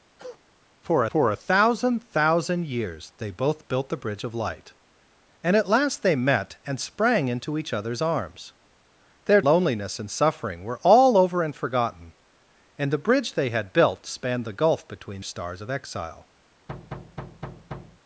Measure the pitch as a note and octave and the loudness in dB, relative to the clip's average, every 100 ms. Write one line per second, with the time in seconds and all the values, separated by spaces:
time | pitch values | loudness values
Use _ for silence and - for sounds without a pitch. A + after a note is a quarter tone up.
0 | _ _ B4+ - _ _ _ _ - D#3+ | _ _ -18 -18 _ _ _ _ 0 0
1 | A2+ D#3+ A#2+ G2+ - F#3 A3+ A#3+ B3+ A#3 | 2 2 2 0 0 2 4 2 -2 -2
2 | _ D3+ D#3 E3+ D#3+ F3 D#3+ A#2+ G#2 D#2+ | _ 0 2 2 0 -4 -2 -4 -4 -8
3 | - _ G#2+ F#2 C3+ D#3 - C3 C3+ B2+ | -16 _ -10 -2 -2 -2 -4 -4 -4 -6
4 | A2+ G2+ A#2+ A2+ G#2 E2 - _ _ _ | -6 -6 -8 -4 -6 -6 -16 _ _ _
5 | _ _ _ _ E3 G#3 F3 A3+ C#4+ - | _ _ _ _ 0 2 2 0 0 0
6 | G3 C#3+ C3 B2 G2 - - C3+ - - | 0 2 2 0 -2 -12 -10 -8 -8 -2
7 | A3+ A3 C3 B2 - D3+ D#3 A2 G#2+ A#2+ | 2 2 0 -2 -4 -6 -4 -6 -4 -4
8 | D#3+ D3+ E2+ - - _ _ _ _ _ | -2 -2 -4 -12 -20 _ _ _ _ _
9 | _ _ - G3+ C#3 E3 F3 A2 G2 - | _ _ 4 4 6 4 4 0 -4 -8
10 | G#2+ - D3+ - G#2+ E2+ G2+ B2 F3 A3+ | -10 0 0 0 -8 -8 -10 -2 6 8
11 | C4 G#3+ F#3 F3 D#3+ - C3+ B2 A#2 F2+ | 8 6 4 0 -4 -4 -2 0 0 -4
12 | E2+ _ _ _ _ _ _ - C#3 D3 | -20 _ _ _ _ _ _ -6 -2 -2
13 | C#3+ C4+ A#3 - C3 A2+ G2+ E3 C#3+ F#2 | 2 2 2 -2 0 -2 0 4 4 2
14 | - - B2+ B2 A2+ G2+ D#3+ C#3+ - G2+ | -10 -8 -4 -4 -4 0 2 2 -4 -14
15 | - G2 - - F2 F2+ G#2 C3+ - G#2+ | -12 -12 -12 -10 -10 -8 -8 -8 -8 -8
16 | E2 - - _ _ _ - - - - | -10 -12 -20 _ _ _ -18 -18 -14 -16
17 | - - - - - - - - - _ | -14 -16 -16 -16 -16 -16 -16 -16 -16 _